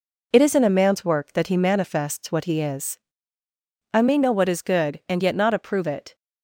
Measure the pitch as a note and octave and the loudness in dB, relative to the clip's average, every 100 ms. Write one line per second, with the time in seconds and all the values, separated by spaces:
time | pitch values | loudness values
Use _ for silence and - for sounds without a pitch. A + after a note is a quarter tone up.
0 | _ _ _ A#3+ C#4+ C#4+ A3+ F#3+ G3 G3 | _ _ _ 4 4 4 4 4 2 0
1 | F3+ D3+ C#3+ - F3+ F3+ F3+ G3+ F3+ D#3 | -2 -2 -2 -4 -2 0 0 0 -2 -4
2 | D3 - - E3 E3+ D#3 D3+ C3+ - - | -6 -10 -6 -6 -4 -4 -4 -6 -10 -12
3 | _ _ _ _ _ _ _ _ _ A3 | _ _ _ _ _ _ _ _ _ 0
4 | B3 D4 C4 G3+ F#3 F3 - F3+ D3+ C#3+ | 2 2 2 2 0 -2 -2 0 0 -6
5 | - F3+ F#3 E3+ G#3+ G3+ - G3 E3+ C#3 | -6 -2 -2 0 -2 -2 -4 -4 -4 -6
6 | - _ _ _ | -12 _ _ _